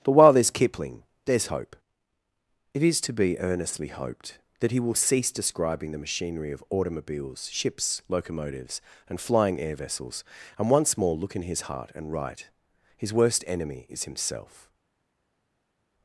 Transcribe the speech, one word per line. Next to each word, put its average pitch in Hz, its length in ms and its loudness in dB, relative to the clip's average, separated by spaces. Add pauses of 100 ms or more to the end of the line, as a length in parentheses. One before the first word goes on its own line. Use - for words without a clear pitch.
But 135 100 4
while 151 200 12
there's 123 180 6
Kipling, 67 520 0 (220)
there's 123 220 2
hope." - 300 -8 (960)
It 139 100 -2
is 165 200 4
to - 100 -4
be 98 260 2
earnestly 87 500 -2
hoped - 500 -10 (220)
that 117 100 0
he 127 80 0
will 120 160 -2
cease - 380 0
describing 80 580 -4
the 73 140 -8
machinery 80 480 -6
of 69 180 -10
automobiles, 78 800 -4
ships, - 580 -4
locomotives, 76 720 -6 (280)
and 90 120 -8
flying 104 400 2
air 78 140 -4
vessels, 67 480 -10 (360)
and 107 120 -2
once 147 260 4
more 90 200 0
look 90 180 -8
in 95 80 -4
his 85 200 -6
heart 65 340 -10
and 78 160 -8
write. 71 360 -8 (480)
His 107 160 -6
worst 117 340 4
enemy 76 420 -6
is - 160 -10
himself. - 640 -10 (1400)